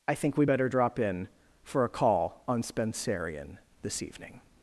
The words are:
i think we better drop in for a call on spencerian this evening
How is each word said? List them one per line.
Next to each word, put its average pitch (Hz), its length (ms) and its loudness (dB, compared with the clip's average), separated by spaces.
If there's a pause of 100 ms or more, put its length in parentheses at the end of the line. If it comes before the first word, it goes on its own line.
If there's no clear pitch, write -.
i 143 80 2
think 143 220 0
we 147 80 6
better 131 260 4
drop 123 300 2
in 95 300 -2 (360)
for 131 200 0
a 117 40 0
call 92 580 2
on 120 160 0
spencerian 85 960 -4 (240)
this - 180 -6
evening - 400 -12 (220)